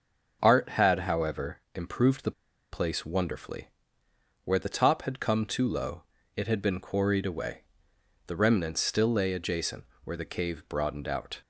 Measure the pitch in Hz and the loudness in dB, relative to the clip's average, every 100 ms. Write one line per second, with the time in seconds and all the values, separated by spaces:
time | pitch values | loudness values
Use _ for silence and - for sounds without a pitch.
0 | _ _ _ _ 107 127 - - 101 87 | _ _ _ _ 6 6 2 4 4 4
1 | 87 82 78 73 69 - _ - 87 - | 0 0 0 -2 -6 -8 _ -8 -8 2
2 | 127 135 110 - _ _ _ - 85 - | 2 4 -4 -6 _ _ _ -4 -2 -2
3 | 80 90 90 65 - 50 - _ _ _ | -2 -2 -2 -4 -8 -12 -12 _ _ _
4 | _ _ _ _ - 92 - - 131 160 | _ _ _ _ -2 -2 0 4 4 4
5 | - 131 - 110 107 - 127 73 65 - | -4 -4 0 0 0 -2 0 0 -4 -8
6 | _ _ _ - 104 107 101 90 - 101 | _ _ _ -6 -2 0 0 -4 -4 -2
7 | 98 98 95 76 57 - _ _ _ _ | 2 0 0 -4 -6 -8 _ _ _ _
8 | _ _ - 85 110 107 82 80 - - | _ _ -8 2 4 4 2 -2 -2 2
9 | 113 113 95 92 - 85 80 - - _ | 2 2 0 -2 -2 -2 -4 -8 -14 _
10 | - 82 80 - 87 78 - 73 73 71 | -10 -8 -6 -4 -4 -4 -6 -2 -2 -2
11 | 69 69 - - | -4 -4 -6 -14